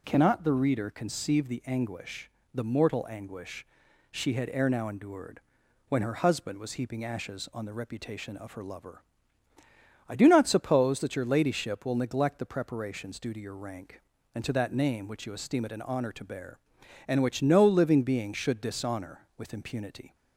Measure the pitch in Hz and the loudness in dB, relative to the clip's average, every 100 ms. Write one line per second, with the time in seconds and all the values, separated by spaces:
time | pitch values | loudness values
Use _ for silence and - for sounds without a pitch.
0 | - 139 165 - 156 131 139 120 104 - | 2 6 6 4 0 2 2 0 -4 -8
1 | 107 - - 147 131 120 - 127 113 87 | -8 -6 0 0 0 -6 -4 -2 -2 -4
2 | - - - _ _ 123 113 131 156 127 | -12 -14 -16 _ _ -6 -2 2 4 2
3 | - 110 98 95 85 - - _ _ _ | -6 -10 -10 -12 -12 -14 -18 _ _ _
4 | _ - 147 123 123 135 135 123 110 101 | _ -4 -2 -2 -2 0 2 2 -2 -8
5 | 101 98 85 - _ _ _ _ _ 131 | -10 -12 -14 -18 _ _ _ _ _ -2
6 | 110 117 175 165 - 98 110 - 123 113 | 0 4 4 4 -4 -12 -10 -8 -6 -6
7 | 113 117 - 98 - 117 107 107 117 113 | -6 -6 -8 -12 -12 -10 -8 -8 -8 -10
8 | - 104 - 98 107 - 98 92 90 - | -10 -10 -10 -12 -12 -12 -10 -10 -14 -20
9 | _ _ _ _ _ _ _ _ _ _ | _ _ _ _ _ _ _ _ _ _
10 | - 120 269 339 - 180 - 143 131 135 | -10 6 8 10 6 0 4 4 4 0
11 | 139 139 120 143 147 - 113 101 131 120 | -2 -2 2 2 2 -2 -6 -6 -2 -2
12 | 123 131 143 - 127 135 120 117 107 - | 0 0 0 -2 -8 -6 -6 -6 -6 -8
13 | 98 95 120 107 98 98 101 92 98 - | -12 -10 -8 -8 -10 -12 -12 -14 -16 -20
14 | _ _ _ 117 117 131 120 123 143 113 | _ _ _ -6 -2 0 0 0 0 -2
15 | 98 110 117 104 - 131 110 110 117 127 | -8 -12 -10 -12 -4 -4 -4 -8 -6 -4
16 | 117 - 95 95 90 - _ _ - - | -4 -8 -12 -12 -12 -18 _ _ -20 -18
17 | - 135 127 - 139 180 208 185 160 151 | -2 2 2 2 6 8 8 6 6 6
18 | 123 127 104 104 - 113 117 - 123 113 | 6 -2 -2 -4 -2 -2 -4 -4 -2 -4
19 | 85 80 _ - 113 107 - 117 101 - | -6 -16 _ -16 -12 -12 -8 -8 -10 -12
20 | - _ _ | -20 _ _